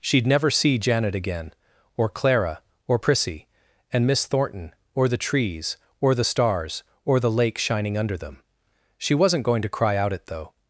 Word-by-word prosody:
She'd 130 -4 +3
never 145 +3 +4
see 140 -1 +4
Janet 115 -2 0
again 90 -4 -6 0.4
or 115 -2 +1
Clara 115 - +1 0.3
or 120 -1 +2
Prissy 110 - 0 0.4
and 125 -1 +2
Miss 135 -5 +3
Thornton 100 - -3 0.2
or 130 -1 +3
the 120 -1 -1
trees 95 - -2 0.2
or 135 -1 +4
the 120 -2 0
stars 100 - 0 0.2
or 130 -2 +4
the 120 -2 +1
lake 115 -1 +1
shining 105 -2 -1
under 105 -3 -2
them. - - -14 0.6
She - - 0
wasn't 170 -3 +3
going 120 -2 +2
to 110 - -4
cry 105 -2 0
out 100 0 0
it, 95 - -9
though. 80 -1 -11
115 Hz, 180 wpm, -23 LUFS, 100-130 Hz, 0.6 s, never